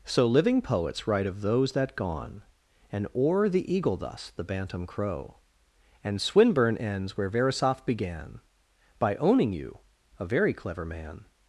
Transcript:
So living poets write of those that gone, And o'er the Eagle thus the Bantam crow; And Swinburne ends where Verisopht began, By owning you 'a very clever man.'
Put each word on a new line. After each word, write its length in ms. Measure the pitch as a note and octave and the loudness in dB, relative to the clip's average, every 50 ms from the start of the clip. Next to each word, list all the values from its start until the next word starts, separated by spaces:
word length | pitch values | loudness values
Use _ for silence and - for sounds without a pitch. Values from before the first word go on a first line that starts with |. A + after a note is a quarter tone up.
| _ | _
So 240 | - - C#3+ B2 | 0 2 4 4
living 340 | A#2 A#2 C#3+ E3+ B3 B3+ C4 | 6 6 6 4 6 2 2
poets 460 | - - B2 F2+ E2 D2 - - - | 2 2 0 0 0 -2 -4 -4 -2
write 180 | A2+ G#2 G2 G2 | 0 0 0 0
of 160 | G2 F#2 G2+ | -2 -4 -4
those 300 | G#2 G2+ A2+ B2+ C3+ C3 - | -2 0 2 2 2 0 0
that 220 | C#3 C3+ C3+ - | -2 -2 -2 -4
gone, 480 | - G2+ F2+ D#3 C#3+ A#2 A#2 - G#2 - - _ _ _ _ _ _ _ _ | -4 -4 -4 -4 -4 -8 -10 -14 -16 -18 -20 _ _ _ _ _ _ _ _
And 160 | - G2+ G#2 - - | -4 -4 -4 -4 0
o'er 320 | A#2+ C3 D3+ F3+ G3 G#3+ | 0 2 2 2 2 2
the 240 | G#3 F3 F#3 - - F3 | 2 2 0 0 0 -2
Eagle 240 | G3 D#3+ C3 F#2+ | 0 0 0 -2
thus 320 | E2+ D#2 B1 - - - - | -2 -6 -8 -10 -12 -16 -12
the 120 | _ - E2+ | _ -10 -6
Bantam 420 | F2 G2 F#2+ F#2+ F2+ - F#2 F2+ | -4 -4 -4 -4 -6 -6 -8 -8
crow; 540 | - - - G2+ G#2 F2 C#2+ - - - - _ _ _ _ _ _ _ _ _ _ _ _ - | -8 -6 -4 -4 -4 -4 -6 -8 -12 -16 -20 _ _ _ _ _ _ _ _ _ _ _ _ -6
And 180 | G#2 G2+ G2 | -4 -4 -2
Swinburne 560 | - - - G3 A3+ B3 F#3+ C3+ A#2 A#2 A2 | -4 4 6 6 6 6 6 4 4 4 2
ends 400 | - A2 G#2+ G2+ F#2+ F#2+ F#2+ - | 0 -2 -4 -4 -4 -6 -6 -4
where 140 | - G2 F#2+ | -4 -4 0
Verisopht 560 | G2+ A#2 B2+ C3 B2+ - C#3 C3 C3 - - | 0 2 0 0 0 2 0 0 0 0 -2
began, 540 | - B2+ G#2 G#2 F2+ E2+ D#2 D2 - - A2+ _ _ _ _ _ _ _ _ _ _ _ | -4 -2 -2 -2 -6 -6 -10 -12 -14 -16 -18 _ _ _ _ _ _ _ _ _ _ _
By 180 | _ A#2 G#2 G2+ | _ 0 0 2
owning 360 | - C#3+ F3+ B3 C4 E3+ A2 | 2 2 4 4 4 4 2
you 280 | F#2 D#2 C2+ A1+ - - _ _ _ _ _ _ - | 0 -4 -6 -10 -12 -16 _ _ _ _ _ _ -10
'a 80 | - G2 | -10 -6
very 280 | F2 A2 D#3 G#3 F3 A2+ | -2 0 2 2 0 0
clever 320 | - - G2+ E2+ F2 E2+ | -2 -8 -8 -8 -6 -8
man.' 400 | E2 E2 E2 D#2+ D#2 E2 G2+ G#2+ - _ _ _ | -8 -8 -8 -10 -12 -12 -14 -18 -20 _ _ _